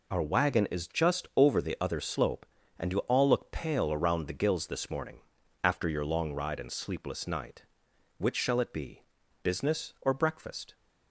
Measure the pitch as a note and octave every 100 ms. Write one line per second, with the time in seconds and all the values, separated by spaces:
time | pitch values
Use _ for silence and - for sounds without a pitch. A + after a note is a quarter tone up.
0 | _ - D2+ G2 C#3+ A#2 G#2 F2+ E2+ -
1 | E3 F3 - - C#3+ G#2 D2+ - F2+ D#2+
2 | - - G#2+ B1 - _ _ - F#2 F#2+
3 | - B2+ C#3 A#2+ - - D#3+ C#3+ D#2 D#2
4 | E2+ E2+ D2 D2 G2+ F2+ - C#2 - D2
5 | A#1+ - _ _ _ _ F2+ - E2 D2
6 | D2+ E2 D#2+ C#2+ D2 D2+ B1 - - F2+
7 | - - - D#2+ A#1 - _ _ _ _
8 | _ _ G2+ - - B2 A#2 D#2 C2 G#1+
9 | _ _ _ _ F#2 F2+ C#3 D#3+ - _
10 | C3+ C3+ D#3+ - - - - _ _ _
11 | _